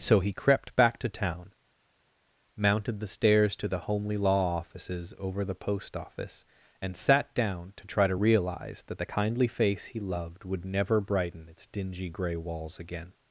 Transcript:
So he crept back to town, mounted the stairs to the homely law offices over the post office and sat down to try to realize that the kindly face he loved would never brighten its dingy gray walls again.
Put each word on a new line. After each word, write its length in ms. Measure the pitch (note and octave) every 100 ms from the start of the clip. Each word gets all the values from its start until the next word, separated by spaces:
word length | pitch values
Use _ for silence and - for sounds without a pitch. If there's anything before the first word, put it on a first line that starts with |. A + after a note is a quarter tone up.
So 180 | - G#2
he 140 | F#2
crept 420 | - - C#3 -
back 220 | - A#2+ -
to 120 | A2+
town, 440 | - F#2+ E2+ F#2+ _ _ _ _ _ _ _ _ _ _
mounted 460 | - G2+ G#2 G#2+ G#2
the 120 | G2+
stairs 440 | - A2 G#2+ G#2 -
to 100 | G2+
the 120 | F2
homely 360 | - G#2 G#2
law 400 | G#2 G2 G2 F2+
offices 580 | E2+ E2 - - F2+ F2+ -
over 260 | F#2+ F#2+
the 160 | G2 F#2
post 380 | - G2+ - F2
office 480 | - - G2 - _ _ _ _
and 140 | F#2+
sat 400 | F#2 - C#3 -
down 380 | - A2 F2+ F2
to 100 | -
try 220 | - - G2
to 80 |
realize 720 | F#2+ G#2+ A2 F2+ E2+ - G2+ -
that 120 | G2
the 80 |
kindly 440 | - - G#2+ A#2 B2
face 460 | - G#2 G2 -
he 60 | A2+
loved 460 | G2 F2 E2 E2+
would 200 | F#2 F#2
never 340 | F#2 G2 G2 F2
brighten 480 | G2+ G2 F2 E2 D#2+
its 200 | - -
dingy 420 | G#2 F#2+ F2+ F#2
gray 280 | E2 F2+ E2+
walls 420 | E2 E2 D#2+ -
again. 340 | E2 E2+ E2 _ _